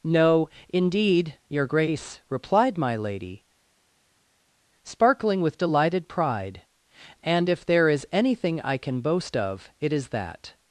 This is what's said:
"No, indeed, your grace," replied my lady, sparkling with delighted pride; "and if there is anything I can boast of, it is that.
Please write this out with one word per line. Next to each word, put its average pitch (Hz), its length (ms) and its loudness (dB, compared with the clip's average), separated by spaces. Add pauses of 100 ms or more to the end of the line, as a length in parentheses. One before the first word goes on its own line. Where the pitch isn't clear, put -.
"No, 160 460 4 (200)
indeed, 180 680 2 (100)
your 143 200 -2
grace," 156 640 -2
replied 202 480 0
my 127 180 -2
lady, 101 480 -8 (1400)
sparkling 220 580 2
with 160 160 0
delighted 165 500 0
pride; 101 540 -4 (640)
"and 175 260 0
if 175 160 -2
there 170 240 4
is 147 220 0
anything 190 500 0
I 135 160 -4
can 127 240 -4
boast 160 340 -2
of, 98 360 -4 (100)
it 151 120 -2
is 143 160 -4
that. 92 440 -8 (180)